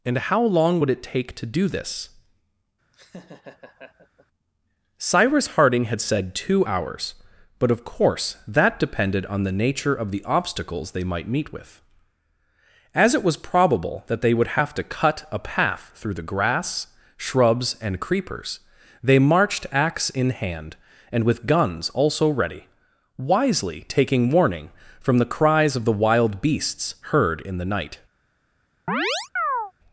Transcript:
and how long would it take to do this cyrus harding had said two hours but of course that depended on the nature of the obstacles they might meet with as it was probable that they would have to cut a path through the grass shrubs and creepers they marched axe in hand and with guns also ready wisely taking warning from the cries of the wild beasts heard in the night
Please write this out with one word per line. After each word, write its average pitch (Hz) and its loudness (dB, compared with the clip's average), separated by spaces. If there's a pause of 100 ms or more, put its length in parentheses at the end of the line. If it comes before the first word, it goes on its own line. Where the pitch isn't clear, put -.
and 123 0
how 196 0
long 175 4
would 139 2
it 123 -2
take - -6
to - -10
do 160 0
this - -6 (3000)
cyrus 247 2
harding 123 4
had 113 -4
said 95 -2
two 190 0
hours 92 -6 (440)
but 123 2
of 117 0
course - -2 (100)
that 151 2
depended 98 0
on 101 -2
the 95 -2
nature 135 0
of 110 -4
the 98 -6
obstacles 90 -4
they 92 -4
might 87 -4
meet 135 -4
with - -18 (1120)
as 226 4
it 294 0
was 165 2
probable 98 2
that 113 -2
they 117 4
would 113 2
have - -2
to 156 -4
cut - -2
a 107 -6
path - -4
through 104 -6
the 85 -6
grass 107 -2 (300)
shrubs 120 2
and 95 -4
creepers - -6 (440)
they 135 6
marched 165 4
axe 147 -2
in 127 0
hand 82 -8 (360)
and 117 0
with 113 2
guns 107 0
also 151 0
ready 90 -4 (500)
wisely 143 0
taking 127 2
warning 104 2 (280)
from 123 2
the 120 4
cries 156 2
of 117 -2
the 113 2
wild 110 2
beasts - -4
heard 87 0
in 92 -8
the 90 -4
night 95 -6 (1900)